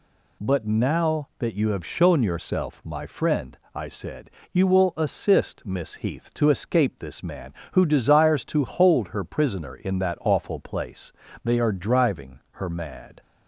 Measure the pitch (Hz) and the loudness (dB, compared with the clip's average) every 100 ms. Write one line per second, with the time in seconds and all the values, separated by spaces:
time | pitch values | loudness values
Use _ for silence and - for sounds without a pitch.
0 | _ _ _ _ 107 139 107 107 127 165 | _ _ _ _ -2 0 0 0 2 0
1 | 160 156 143 _ 120 98 107 - 82 - | 0 -2 -8 _ -4 0 0 -2 -6 2
2 | 175 165 107 82 - 85 71 - 82 76 | 4 4 2 -2 -2 -4 -4 -8 -10 -8
3 | 73 - 165 143 - - _ - 156 - | -10 -4 -2 -2 -4 -16 _ -10 -10 -10
4 | - 65 - - - 175 190 185 185 - | -10 -10 -16 -20 -4 0 4 4 2 0
5 | 156 - - 185 - - 104 92 82 - | -4 -2 2 2 2 -10 -6 -4 -6 -6
6 | 101 69 - - 147 131 - 170 139 _ | -6 -6 -14 0 2 2 0 2 2 _
7 | 78 - 85 71 64 - - 185 170 143 | -12 -8 -8 -8 -12 -18 -2 2 4 2
8 | 117 147 160 151 - 156 131 - 185 147 | 6 6 6 2 0 -2 -2 2 4 4
9 | 98 107 87 - 147 98 69 65 95 95 | 0 -6 -4 -2 0 -2 -8 -8 -4 -2
10 | 92 - 107 95 - 78 - 92 65 - | -2 -2 0 0 0 -8 -6 -6 -6 -10
11 | - _ - - 117 120 117 95 98 123 | -20 _ -20 -6 -2 2 0 0 0 2
12 | 120 80 67 65 _ - 92 85 78 64 | 2 0 -10 -16 _ -8 -6 -4 -6 -10
13 | 58 - _ _ | -16 -20 _ _